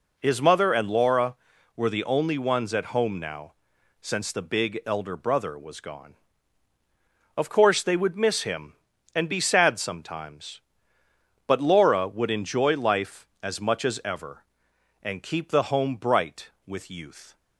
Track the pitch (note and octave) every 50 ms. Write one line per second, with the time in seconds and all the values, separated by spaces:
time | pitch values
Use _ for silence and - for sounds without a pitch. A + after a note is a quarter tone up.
0 | _ _ _ _ - C#3 C3 A#2 C3+ E3 F3+ F3+ G3 F#3+ C#3 A#2 G#2+ G2+ G#2 A#2
1 | A#2+ B2+ B2+ B2 B2 B2 B2+ _ _ _ _ _ _ _ _ - A#2 A2+ G#2+ G#2+
2 | - - C3 C#3+ D#3 D#3+ D#3 C#3 B2+ B2+ B2+ B2 A#2 G2+ A2 G#2+ F#2+ - - B2
3 | A#2+ A2 G2 F2+ D#2+ D#2 D2+ D2 D2+ D#2 _ _ _ _ _ _ _ _ _ _
4 | - - A#2 G#2 F#2+ - - G#2 F2 E2 A2 A2 A2+ A2 G#2 A2 - A2+ G#2 G#2
5 | G2 F#2+ F2+ D#2 - A#2 C3+ C#3 G#2 E2 D2 D2 C#2+ D#2 D2 - - E2 D2 C#2+
6 | C#2 C#2+ - _ _ _ _ _ _ _ _ _ _ _ _ _ _ _ _ _
7 | _ _ _ _ _ _ _ - D3+ - - A3 G#3 G#3 F#3 - - F#3 F3+ F3+
8 | G3 F#3+ E3 G3+ A3 A3 - - - A2+ F2 D#2 D2+ D2 _ _ _ _ _ _
9 | _ _ _ E3 E3 D#3+ F#3+ F#3 - - - F#3 F3 D#3+ A#2+ G#2+ - - F2+ E2+
10 | D#2 - E2+ D#2+ D#2 D2+ D2+ D2+ - - - - _ _ _ _ _ _ _ _
11 | _ _ _ _ _ _ _ _ _ - C3+ B2+ C#3+ D3 F#3 G3+ G3+ D#3+ A2+ F#2
12 | F#2+ G2 G2+ G#2+ A#2+ A2 A2 G#2+ G2 - - B2 C3 C#3+ D#3 C#3+ A#2+ A2 G#2 G2
13 | G2 - - - - _ _ _ - G2 F#2 - G#2 A2 A2+ - - C3 A2+ -
14 | - G#2 F#2 E2+ E2+ C#2+ C#2+ - _ _ _ _ _ _ _ _ _ _ _ _
15 | - G#2 G2 F#2 - - D#3 E3 D#3+ - - D3 C3 - C#3+ C#3 C3+ C3+ C3 G#2+
16 | - B2 B2 G#2 F2 D#2 _ - - - _ _ _ - G2 F#2 - - F#2 E2+
17 | D#2 C#2+ - - - - _ _ _ _ _